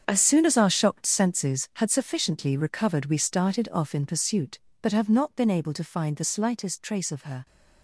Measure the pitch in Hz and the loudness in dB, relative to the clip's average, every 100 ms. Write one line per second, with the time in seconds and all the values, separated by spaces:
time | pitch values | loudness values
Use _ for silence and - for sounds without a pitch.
0 | - 202 - 294 320 254 202 - 208 - | 0 2 4 6 6 4 4 4 2 0
1 | - - 185 - 143 135 - - 220 - | -4 2 2 2 -2 -2 -6 -4 0 0
2 | - 330 - 160 143 135 151 - 220 156 | -2 -4 -2 -2 -2 0 -2 -2 0 0
3 | 143 156 - 185 185 196 214 185 151 151 | 0 -2 0 0 0 0 -2 -2 -2 -2
4 | 143 160 - 208 131 - _ _ 226 208 | -2 -2 -2 -2 -2 -10 _ _ 0 0
5 | 214 226 302 - 226 180 156 147 165 180 | 4 2 2 0 0 2 -2 -6 -6 -4
6 | 156 147 160 - 226 240 190 - - 208 | -2 -2 -4 -2 -2 -2 -6 -8 -6 -6
7 | 170 147 147 131 135 _ _ _ | -4 -8 -8 -12 -12 _ _ _